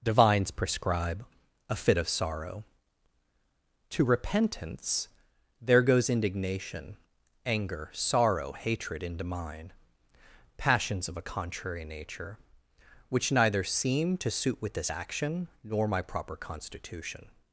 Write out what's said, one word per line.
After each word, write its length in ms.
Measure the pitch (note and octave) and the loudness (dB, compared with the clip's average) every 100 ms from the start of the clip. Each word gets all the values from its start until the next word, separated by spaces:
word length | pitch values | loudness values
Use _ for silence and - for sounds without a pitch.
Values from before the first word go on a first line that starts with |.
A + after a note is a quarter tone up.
Divines 460 | A#2 A2+ A2 G#2 G2 | 4 8 8 8 2
prescribe 720 | - G2 - G2 F2 E2+ F2 A#2+ _ _ _ - | -2 -2 -2 0 0 -2 -4 -10 _ _ _ -6
a 60 | |
fit 200 | - - | 2 4
of 140 | F2+ D#2+ | 4 2
sorrow 540 | - E2 D#2 E2 F#2+ - _ _ _ _ _ _ _ _ _ _ _ _ | -2 -2 -4 -8 -10 -12 _ _ _ _ _ _ _ _ _ _ _ _
to 120 | - | 0
repentance: 1040 | B2+ A#2+ - G#3 A3 - E2 - - - - _ _ _ _ _ | 4 4 2 2 0 -2 -10 -8 -4 -4 -6 _ _ _ _ _
there 220 | A#2 B2 | 6 6
goes 260 | B2+ B2+ A#2+ | 8 4 4
indignation, 880 | A#2 G#2 F#2+ F#2+ F#2+ - E2 E2+ G#2 _ _ _ _ | 2 0 0 -2 -4 -6 -10 -12 -16 _ _ _ _
anger, 440 | B2+ A2 G2 E2 D2+ | -4 -2 -2 -6 -8
sorrow, 600 | - - B2+ A#2 F2 C#2 | -6 0 4 4 2 -2
hatred, 500 | - A#2 A2+ - D#2 | -6 -4 -4 -4 -6
into 200 | F2 E2+ | -6 -6
mine, 500 | F2+ F2 E2 D#2 E2 - _ _ _ _ - - - - | -4 -4 -6 -10 -14 -20 _ _ _ _ -20 -20 -20 -4
passions 500 | C#3 A#2+ - G2 - | 2 2 0 -4 -4
of 100 | F2 | -8
a 40 | |
contrary 640 | - - F2 - F#2 E2+ | -6 -6 -6 -8 -8 -8
nature, 540 | D#2 D#2 D#2 - F2 G#2+ - - _ _ - - _ | -8 -10 -12 -12 -12 -14 -20 -20 _ _ -20 -20 _
which 220 | B2+ - | 0 4
neither 320 | C3 A2+ G2 | 6 6 4
seem 540 | F#2 - C3 C3+ E3 F#3 | 0 0 0 2 0 0
to 140 | A#2+ | -2
suit 280 | - - - | 0 -2 -2
with 140 | G#2 | -4
this 160 | - D2+ | -4 -4
action, 640 | E2+ F#2 - D3 F3 F3 _ | -6 -6 -4 -4 -4 -6 _
nor 200 | A2 G#2+ | -4 0
my 160 | A2 F#2 | 2 0
proper 360 | - - - - | -2 -6 -6 -10
constitution. 880 | - D#2+ - D#2+ - E2+ - - - - _ | -8 -10 -10 -14 -12 -10 -10 -12 -16 -20 _